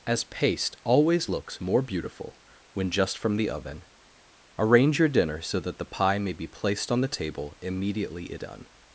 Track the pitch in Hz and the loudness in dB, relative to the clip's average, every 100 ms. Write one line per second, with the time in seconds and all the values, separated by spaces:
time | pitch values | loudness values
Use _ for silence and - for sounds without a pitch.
0 | - 117 - - 127 87 - - 117 131 | -2 -4 -4 -2 0 0 -4 -6 2 4
1 | 156 170 - 85 - - 90 113 135 90 | 4 2 0 -4 -6 -8 0 0 0 -4
2 | - - - - - - - 98 92 92 | -6 -10 -14 -14 -20 -20 -10 -4 -2 0
3 | 95 - 110 104 104 73 69 80 - - | 0 0 0 0 0 -4 -8 -12 -16 -20
4 | - - - - - - 110 120 143 151 | -20 -20 -20 -20 -16 -2 6 8 8 4
5 | 160 123 80 78 - 95 87 80 90 - | 4 4 2 -2 -4 -4 -4 -6 -10 0
6 | 95 101 101 82 82 - 104 104 - 120 | 2 2 -2 -6 -10 -4 -2 -2 0 0
7 | 131 - 78 76 73 - 92 92 98 104 | 0 -2 -6 -4 -10 -8 -6 -2 -2 -2
8 | 98 85 87 - - - 127 - - | -4 -6 -10 -10 -10 -12 -18 -20 -20